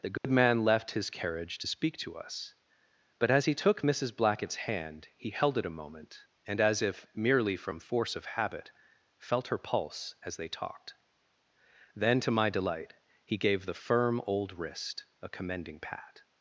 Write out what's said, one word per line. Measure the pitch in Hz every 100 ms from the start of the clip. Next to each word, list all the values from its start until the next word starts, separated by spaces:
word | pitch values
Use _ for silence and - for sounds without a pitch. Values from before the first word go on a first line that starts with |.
The | 101
good | 101 131
man | 131 123 117
left | 110 113 - 107
his | 98
carriage | - 90 82 85 -
to | -
speak | - 160 -
to | - 85
us, | - - - _ _ _ _ _ _ _
but | 117
as | 139 147
he |
took | 143 196 208
Missus | 143 139 127
Blackett's | 113 110 104 98 - -
hand | 98 80 78 - _
he | -
held | - 147 123
it | 92
a | 80
moment, | 76 78 76 - _ _ -
and, | 101
as | 107 107
if | 104 - - 107
merely | 113 135 107 92
from | - 82
force | - 120 110
of | - - -
habit, | 107 82 - _ _ _ _ _
felt | - 123 -
her | 107
pulse | - 113 76 - - -
as | 90 -
they | 82
talked; | - - - - - _ _ _ _ _ _ _ _ -
then | 104 107 127
to | 127
my | 113 107
delight | 95 92 80 - - _ _
he | _ 104
gave | 104 98
the | 92 85
firm | - 120 120 117 -
old | 101 98 85
wrist | 80 - - - - _
a | -
commending | - 90 90 78 76
pat. | - - - - _ _